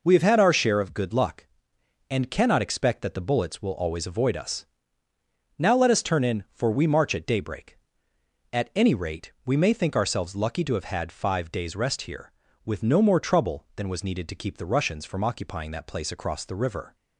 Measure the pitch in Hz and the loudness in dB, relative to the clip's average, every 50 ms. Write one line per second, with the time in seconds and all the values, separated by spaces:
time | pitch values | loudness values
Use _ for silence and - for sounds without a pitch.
0 | _ 170 185 165 151 196 233 220 202 180 156 - - 113 104 104 101 90 - - | _ 6 6 6 6 6 6 6 6 6 4 4 2 2 2 2 0 -2 -2 -4
1 | 98 90 104 127 120 80 - - _ _ _ _ _ _ _ _ _ _ _ _ | -4 -2 0 0 0 0 -4 -12 _ _ _ _ _ _ _ _ _ _ _ _
2 | _ _ 135 135 127 - - - 240 247 185 127 101 - - - - 127 110 _ | _ _ -2 -2 -2 -2 0 0 2 2 4 2 0 -2 -4 0 0 0 0 _
3 | - 98 - 95 87 90 143 123 90 78 - - - 98 92 - 90 82 85 85 | -6 -6 -6 -6 -2 0 0 0 0 -2 -6 -8 -6 -6 -4 -2 -2 -2 -2 -4
4 | 80 90 85 110 127 127 92 80 67 - - - - _ _ _ _ _ _ _ | -6 -6 -2 -2 0 0 -2 -4 -6 -8 -10 -10 -12 _ _ _ _ _ _ _
5 | _ _ _ _ _ _ _ _ _ _ _ - 147 196 240 254 254 247 233 - | _ _ _ _ _ _ _ _ _ _ _ -2 2 2 4 4 4 4 4 2
6 | - - 165 151 127 123 117 104 95 _ _ _ 120 113 107 131 160 160 147 156 | 2 0 0 2 2 2 0 -2 -6 _ _ _ 0 0 2 2 2 2 4 2
7 | 151 - - 87 - - 120 101 78 - 73 - _ - _ _ _ _ _ _ | 2 0 -2 -6 -2 0 -2 -2 -2 -4 -12 -12 _ -20 _ _ _ _ _ _
8 | _ _ _ _ _ _ _ _ _ _ - 120 117 - _ 190 233 240 143 92 | _ _ _ _ _ _ _ _ _ _ -4 -4 -4 -2 _ 2 4 4 4 2
9 | 87 80 78 80 - - _ _ _ 127 135 147 170 208 226 - 180 156 - 120 | -2 -6 -6 -8 -12 -18 _ _ _ 0 2 4 4 2 2 2 0 0 2 2
10 | 101 - - 104 87 87 98 101 104 117 _ - 165 143 120 95 - - 104 87 | 2 2 0 -2 -4 -4 -2 -2 -2 -2 _ -2 -2 0 -2 -2 -2 -4 -4 -4
11 | 82 80 - - - 101 95 90 85 80 - 87 87 82 82 95 117 135 - - | -4 -6 -8 -4 -2 0 0 -2 -2 -4 -6 -6 -6 -6 -4 -4 -2 -2 -2 -6
12 | - - 73 - - - _ _ _ _ _ _ _ 113 110 - - 110 139 185 | -8 -12 -12 -12 -14 -18 _ _ _ _ _ _ _ -6 -4 0 2 2 4 4
13 | 220 214 190 156 - - - 170 120 87 73 71 _ _ _ - 101 95 92 87 | 6 4 4 2 2 2 2 2 2 0 -6 -6 _ _ _ -6 -4 -4 -4 -4
14 | - 95 90 90 85 - 95 - - 104 - - 98 82 110 143 143 - 80 76 | -4 -4 -4 -4 -6 -8 -10 -6 -6 -8 -6 -6 -4 -2 -2 0 0 -2 -6 -8
15 | - - - 95 101 117 120 - 98 - - 82 78 78 80 80 - - - 90 | -12 -8 -6 -2 -2 -2 -4 -6 -12 -10 -8 -8 -8 -8 -8 -10 -12 -8 -8 -8
16 | 78 - - - - 92 78 - - - 92 95 123 131 - 80 - - _ _ | -6 -6 -10 -6 -6 -6 -6 -6 -8 -10 -6 -4 -4 -4 -4 -8 -12 -12 _ _
17 | _ _ _ | _ _ _